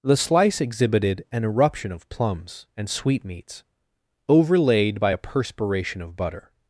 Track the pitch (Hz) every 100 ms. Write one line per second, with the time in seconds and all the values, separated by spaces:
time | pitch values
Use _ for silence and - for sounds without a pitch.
0 | 135 139 - 165 202 - 131 110 120 107
1 | 98 95 - 120 110 107 147 - 104 85
2 | _ - 113 90 87 - - - 101 -
3 | 135 135 98 90 - - _ _ _ _
4 | _ _ - 156 160 180 139 110 104 101
5 | 101 92 - 139 120 - 104 98 90 95
6 | 85 87 90 80 _ _